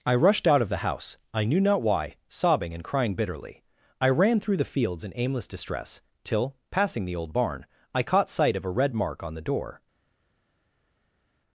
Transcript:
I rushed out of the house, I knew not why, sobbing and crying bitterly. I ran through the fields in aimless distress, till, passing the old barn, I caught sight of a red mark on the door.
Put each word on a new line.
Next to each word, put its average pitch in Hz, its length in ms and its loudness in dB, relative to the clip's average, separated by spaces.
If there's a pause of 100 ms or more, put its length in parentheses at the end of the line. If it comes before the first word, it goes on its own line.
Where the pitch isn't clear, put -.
I 127 120 2
rushed 170 320 4
out 143 160 6
of 98 60 -2
the 98 80 0
house, 85 400 -4 (140)
I 110 140 0
knew 147 160 2
not 196 220 2
why, 90 320 0 (120)
sobbing 107 460 0
and 82 100 -8
crying 123 300 0
bitterly. 85 500 -4 (360)
I 131 100 4
ran 196 300 4
through 202 180 0
the 147 80 2
fields 92 380 -2
in 101 120 -10
aimless 127 320 -2
distress, - 540 -6 (220)
till, 120 320 -2 (160)
passing 185 340 0
the 90 100 -4
old 82 180 -6
barn, 80 340 -2 (260)
I 127 80 0
caught 202 280 2
sight 139 260 2
of 98 100 -4
a 95 40 0
red 120 260 0
mark 87 260 -2
on 80 140 -6
the 80 60 -8
door. 80 400 -6 (1700)